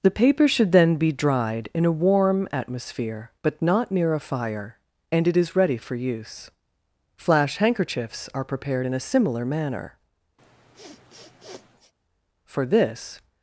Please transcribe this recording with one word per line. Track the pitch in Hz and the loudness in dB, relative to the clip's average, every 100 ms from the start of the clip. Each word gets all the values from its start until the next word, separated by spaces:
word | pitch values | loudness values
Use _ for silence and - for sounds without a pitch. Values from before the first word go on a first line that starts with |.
The | 190 | 2
paper | - 254 285 302 | 4 2 4 2
should | - 202 | 4 4
then | 180 165 | 6 6
be | 160 160 | 4 0
dried | 135 147 131 113 113 110 | 2 0 2 -2 -4 -6
in | 165 | 0
a | 170 | 0
warm | 156 180 196 190 190 196 | 2 2 4 2 0 -2
atmosphere, | 139 - 123 - - 113 110 117 _ | -6 -6 -8 -8 -6 -6 -8 -14 _
but | 151 151 | -4 0
not | 165 202 240 | 0 0 0
near | 190 165 | 0 0
a | 156 | 0
fire, | - 131 113 107 104 - _ _ _ | -2 -4 -4 -6 -10 -16 _ _ _
and | 165 165 | 0 2
it | 175 | 2
is | 170 | 0
ready | 185 185 117 | 2 2 0
for | - | -6
use. | 120 127 113 110 - - _ _ _ _ _ _ _ | -6 -4 -6 -10 -18 -20 _ _ _ _ _ _ _
Flash | - 156 143 - | 2 2 2 2
handkerchiefs | 220 233 180 - 113 - - | 0 2 -2 -4 -6 -10 -10
are | 135 | -8
prepared | 131 135 143 131 127 | -6 -6 -4 -4 -2
in | |
a | 127 | -4
similar | - 262 190 117 | 0 0 2 -2
manner. | 120 151 147 117 - _ _ _ _ _ _ _ _ - 370 - _ - - _ - - _ _ _ _ _ _ _ _ | -4 -4 -4 -6 -10 _ _ _ _ _ _ _ _ -20 -20 -20 _ -20 -20 _ -20 -20 _ _ _ _ _ _ _ _
For | _ - | _ -6
this | 131 214 135 - - - _ _ | 2 2 2 -2 -16 -20 _ _